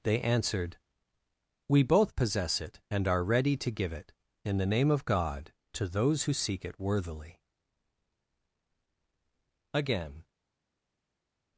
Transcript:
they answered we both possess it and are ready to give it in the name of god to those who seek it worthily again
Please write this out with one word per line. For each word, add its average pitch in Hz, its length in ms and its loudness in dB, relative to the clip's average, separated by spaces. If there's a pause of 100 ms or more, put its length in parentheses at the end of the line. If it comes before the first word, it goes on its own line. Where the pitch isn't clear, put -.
they 110 160 0
answered 113 580 -2 (880)
we 143 160 6
both 180 320 4
possess 101 460 -2
it 78 280 -12
and 101 180 0
are 90 160 2
ready 127 340 2
to 131 140 -4
give 95 220 -4
it 76 200 -12 (300)
in 98 140 0
the 95 80 2
name 120 260 2
of 143 140 0
god 80 480 -2 (200)
to 101 140 -4
those 117 360 0
who - 100 0
seek 98 320 -4
it - 140 -12
worthily 85 600 -4 (2250)
again 90 520 -4 (1300)